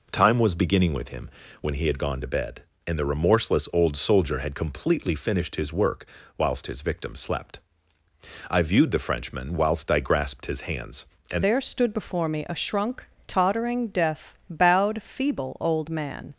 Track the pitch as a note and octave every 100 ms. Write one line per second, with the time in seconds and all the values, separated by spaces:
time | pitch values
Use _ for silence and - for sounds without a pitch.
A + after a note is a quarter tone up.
0 | _ - G2+ A#2+ A2+ E2+ E2+ F#2+ F2+ C2+
1 | - B1 B1+ - - - D#2 C#2+ D#2+ C#2
2 | D2 C2+ B1+ C#2+ A1+ - _ _ - D#2+
3 | C#2+ D2 E2+ A2+ - D#2+ - E2+ E2+ C#2+
4 | - G2+ D2+ C2+ D2+ C#2+ D#2+ - D#3+ E3+
5 | F2+ D2+ - G2 D2+ - D2+ E2 G2 -
6 | - - - - D2+ B1 - B1 E2+ D2+
7 | A1+ A1 - D2 - - _ _ _ _
8 | _ _ - - - F2 D#2 G#2 D3 -
9 | - A#1+ - C2 C2 E2 D#2 D#2+ - D2+
10 | C#2 D#2 C#2+ - - C#2 - C#2+ G#1+ -
11 | - _ _ - G3 B3 - - A#3+ G3+
12 | - F3+ D#3+ D#3 - F3 - G3+ A3 B3+
13 | - _ - F#3+ F3+ G#3+ A#3 B3 A#3 F#3+
14 | D#3+ D3+ - _ _ D#3+ F3 F3+ G#3 G#3+
15 | - - C4+ F3+ C3 - E3 D#3+ D#3 D#3+
16 | D3 - B2+